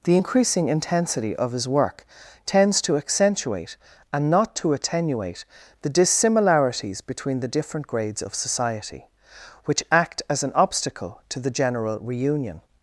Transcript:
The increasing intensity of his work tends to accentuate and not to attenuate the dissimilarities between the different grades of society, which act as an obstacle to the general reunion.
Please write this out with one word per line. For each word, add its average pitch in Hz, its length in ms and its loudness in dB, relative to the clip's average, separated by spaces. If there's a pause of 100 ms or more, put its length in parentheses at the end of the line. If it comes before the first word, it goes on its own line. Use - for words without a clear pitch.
The 175 140 4
increasing 185 540 2
intensity 156 640 0
of 123 160 -2
his 123 160 -4
work 131 400 0 (400)
tends 196 360 4
to 156 140 0
accentuate 151 800 -2 (360)
and 147 180 0
not 202 260 2
to 160 160 0
attenuate 131 720 -2 (380)
the 151 60 -4
dissimilarities 170 1120 2
between 131 400 -4
the 127 80 -4
different 151 400 -4
grades 107 340 -4
of 98 120 -10
society, 110 760 -4 (560)
which - 260 -2
act 165 380 2
as 147 160 -2
an 131 100 -4
obstacle - 680 0 (100)
to 131 100 -8
the 127 100 -2
general 117 480 -2
reunion. 123 640 -4 (220)